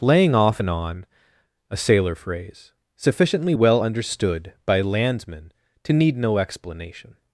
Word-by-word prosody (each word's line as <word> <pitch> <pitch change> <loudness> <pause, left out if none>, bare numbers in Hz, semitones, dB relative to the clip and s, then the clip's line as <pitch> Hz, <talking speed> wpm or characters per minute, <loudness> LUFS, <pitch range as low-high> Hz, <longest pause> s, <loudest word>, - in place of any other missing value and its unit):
"Laying 160 +5 +5
off 110 -2 +3
and 95 - -3
on", 85 +2 -6 0.6
A - - -9
sailor 90 -4 +2
phrase, 90 +1 -12 0.2
sufficiently 180 -1 +1
well 115 -4 +4
understood 105 -6 -3
by 95 - +2
landsmen 100 -6 -3 0.3
to - - 0
need 155 -3 +3
no 115 -4 -1
explanation. 85 -3 -8
105 Hz, 130 wpm, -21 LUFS, 90-120 Hz, 0.6 s, Laying